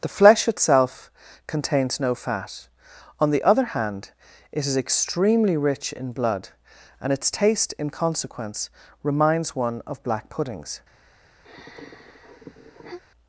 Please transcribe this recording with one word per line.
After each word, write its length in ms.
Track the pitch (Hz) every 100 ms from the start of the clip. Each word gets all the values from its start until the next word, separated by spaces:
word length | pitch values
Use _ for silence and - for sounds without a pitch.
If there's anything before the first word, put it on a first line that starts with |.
The 80 | -
flesh 380 | - 202 220 -
itself 640 | - - 135 127 - - _ - -
contains 540 | - 151 - 139 131 -
no 160 | 131
fat; 520 | 123 - 104 98 - - _ - - - _
on 120 | 151
the 120 | 147
other 220 | 175 226 240
hand, 460 | 131 107 98 - _ - - _
it 160 | 151 139
is 120 | 131
extremely 800 | 127 - - 170 202 226 208 160
rich 340 | 143 135 -
in 220 | - 127
blood 360 | 120 117 98 - _ _ - - _
and 100 | -
its 180 | 180 -
taste 440 | - 208 220 - -
in 120 | 147
consequence 800 | - 165 160 - - 107 107 - - - _
reminds 540 | 147 143 151 165 160 135
one 240 | 120 117 -
of 160 | 135
black 280 | 127 110 -
puddings. 500 | - 139 95 73 - _ _ _ _ _ _ - - - - - - - - - - - - - - - 359 _ _